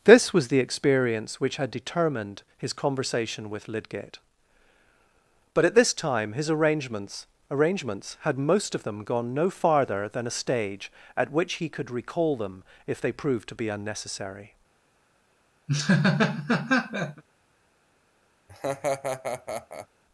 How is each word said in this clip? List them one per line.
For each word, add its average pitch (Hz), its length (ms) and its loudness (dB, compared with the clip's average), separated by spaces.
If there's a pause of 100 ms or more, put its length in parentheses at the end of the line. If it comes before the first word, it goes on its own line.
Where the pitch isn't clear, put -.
This 240 280 10
was 151 140 4
the 143 100 2
experience 123 800 2
which 131 180 -2
had 131 140 -4
determined 117 720 -4 (140)
his - 160 -8
conversation 120 760 -4
with 104 180 -10
Lydgate. 107 500 -8 (1400)
But 160 120 6
at 180 100 4
this 240 160 8
time 110 400 0
his 147 180 -4
arrangements 151 760 0 (260)
arrangements 147 680 0
had 143 160 -2
most 165 360 2
of - 120 -6
them 107 180 -8
gone 120 320 -2
no 160 160 0
farther 120 580 2
than 120 180 -6
a 117 140 -6
stage 104 520 -4 (240)
at 131 160 0
which 175 220 0
he 165 140 -6
could 135 220 -8
recall 147 460 -2
them 95 260 -8 (240)
if 131 140 -4
they 127 120 -2
proved 127 360 -2
to - 80 -14
be 110 140 -4
unnecessary. 104 880 -10 (4000)